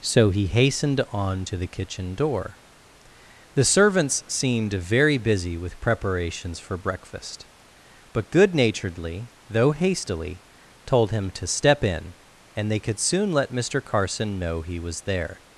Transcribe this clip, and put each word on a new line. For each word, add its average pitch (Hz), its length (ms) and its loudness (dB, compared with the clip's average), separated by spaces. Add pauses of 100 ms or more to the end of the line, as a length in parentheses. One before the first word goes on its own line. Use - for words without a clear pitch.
So 110 300 4
he 98 160 0
hastened 135 560 2 (100)
on 95 320 -4
to 90 140 -8
the 90 100 -4
kitchen 92 480 -8
door. 131 420 -4 (1000)
The 135 80 4
servants 190 640 4
seemed 113 440 0
very 120 460 2
busy 92 380 0
with 87 240 -8
preparations 90 800 -2
for - 160 -8
breakfast; - 720 -10 (680)
but - 180 -2
good 180 240 6
naturedly, 98 760 0 (220)
though 120 220 4
hastily, 98 680 -2 (460)
told 113 240 4
him 98 200 -2
to - 180 -8
step - 340 2
in, 85 320 -4 (400)
and 107 160 -4
they 107 80 0
could 104 220 -4
soon 190 320 0
let 139 180 0
Mister 123 300 -2
Carson 101 580 -2
know 82 220 -2
he 85 180 -8
was 85 220 -8
there. 92 400 -4 (160)